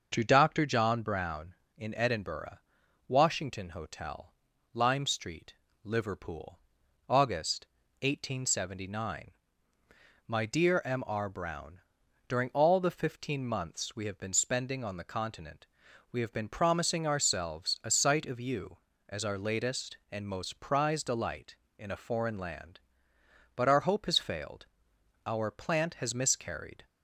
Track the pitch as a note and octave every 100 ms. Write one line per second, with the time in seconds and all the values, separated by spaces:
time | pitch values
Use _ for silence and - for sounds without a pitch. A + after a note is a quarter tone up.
0 | _ - G#2+ C3+ D#3 - D3 B2 A2+ A#2
1 | G#2+ G2 F2 D#2 E2+ - _ _ G#2+ G#2+
2 | A#2+ A2+ E2+ D#2 - - _ _ _ _
3 | - B2+ D#3+ - C#3 - F2+ E2 D#2 -
4 | D#2 - - _ _ _ _ A#2 A#2+ C3+
5 | C3+ - - D#2+ - _ _ _ G2+ A2+
6 | G#2+ F#2 - D#2+ - - _ _ _ _
7 | - B2+ C3+ F2 - - - _ _ _
8 | C#3 C#3+ - C3 B2+ - F#2 F#2+ F#2 G#2+
9 | A2 D2+ - _ _ _ _ _ _ -
10 | - _ - A2+ A2 D#3 F3 F3+ C3 C3
11 | - G#2 G#2 F#2+ E2+ D2 C#2 F2+ _ _
12 | _ _ _ B2 B2+ C#3+ D#3+ F#3 F3+ -
13 | D#3 - - C#3+ B2 G#2+ E2 - - -
14 | G#2 F#2+ F#2+ - - B2+ B2+ C3+ A2+ F2+
15 | - A#2 A2+ G2+ D#2 D#2 - _ - -
16 | _ B2 A2+ A2+ G#2+ - E3+ E3+ E3 E3+
17 | D#3+ C#3+ - F#2+ E2+ D#2+ - - - -
18 | D3 D3+ - A#2+ B2 A#2 F2+ A2 _ _
19 | - G2+ A2 G2 G#2 A2 B2 B2+ - -
20 | _ G2+ G2+ F#2 F2+ - - C#3 D3+ D#3
21 | - A#2 G2+ D#2 - - _ - G#2 F2+
22 | - A#2 A2+ G#2 F2+ D#2 E2+ G2 _ _
23 | _ _ _ - _ - B2+ C#3+ E3+ G#3
24 | - C#3 - E2+ C#2+ - - _ _ _
25 | _ _ - A2 G#2+ - - D#3 E3+ -
26 | B2 A#2+ C3+ - - D#2 - - - _